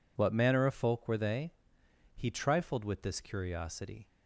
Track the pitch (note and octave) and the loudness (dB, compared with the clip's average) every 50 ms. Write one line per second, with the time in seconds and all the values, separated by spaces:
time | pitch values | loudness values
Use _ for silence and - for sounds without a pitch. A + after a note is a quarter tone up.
0 | _ _ _ - G#2 F#2 A2 A2+ A#2+ B2+ C3 C3 C3 C3+ - - - A#2 A#2+ A#2 | _ _ _ 2 2 4 4 4 4 4 4 4 4 2 0 0 0 0 0 0
1 | - - A2+ G#2+ G#2+ G#2 G#2+ A#2+ D3+ E3 _ _ _ _ _ _ _ _ _ _ | -2 -2 -2 0 0 0 0 -2 -4 -8 _ _ _ _ _ _ _ _ _ _
2 | _ - _ - - A#2+ - - - C#3 D3 F3 E3+ - D3+ B2 G2+ G2+ G2 - | _ -20 _ -4 -4 -4 -4 0 2 2 2 2 2 -2 -6 -4 -2 -2 -4 -2
3 | - G2 F2+ - - - - G2 F#2 F2+ F2 E2 E2+ E2 - - G2 F#2+ G2+ G#2+ | -4 -6 -6 -6 -8 -6 -6 -4 -4 -4 -4 -4 -6 -8 -8 -10 -10 -10 -12 -14
4 | G#2 _ _ _ _ | -16 _ _ _ _